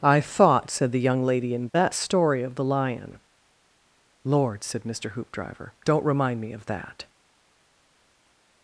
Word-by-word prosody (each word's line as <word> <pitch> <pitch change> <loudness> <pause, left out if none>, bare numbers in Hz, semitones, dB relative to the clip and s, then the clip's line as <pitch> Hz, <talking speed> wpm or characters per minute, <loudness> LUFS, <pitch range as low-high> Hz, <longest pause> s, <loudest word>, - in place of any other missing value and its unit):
"I 145 0 +7
THOUGHT," 180 +3 +4
said 135 -3 0
the 130 - 0
Young 130 0 +2
Lady 125 -1 0
in 120 0 -4
"That 180 +1 +3
story 155 -9 +2
of 130 0 -7
the 135 +1 -4
lion" 135 -3 -3 1.0
"Lord!" 135 -7 0
said - - -6
Mister 115 -1 -7
Hoopdriver. - - -11
"Don't 155 -1 +2
remind 135 -5 +1
me 110 +1 -9
of 110 -2 -16
THAT." - - -9
130 Hz, 145 wpm, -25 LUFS, 125-145 Hz, 1.0 s, I